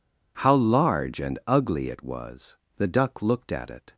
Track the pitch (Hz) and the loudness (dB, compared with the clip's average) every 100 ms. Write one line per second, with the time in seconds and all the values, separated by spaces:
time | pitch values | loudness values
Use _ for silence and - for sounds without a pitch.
0 | _ _ _ - 131 139 110 123 160 80 | _ _ _ 0 4 6 6 4 4 0
1 | 65 - 69 67 - 135 123 78 64 60 | -2 -6 -6 -6 0 0 2 -4 -4 -8
2 | 64 64 60 64 - - _ _ 101 123 | -10 -10 -10 -14 -20 -20 _ _ 0 0
3 | 135 - 107 120 - 69 60 62 - | 0 -2 -2 -2 -4 -8 -8 -16 -20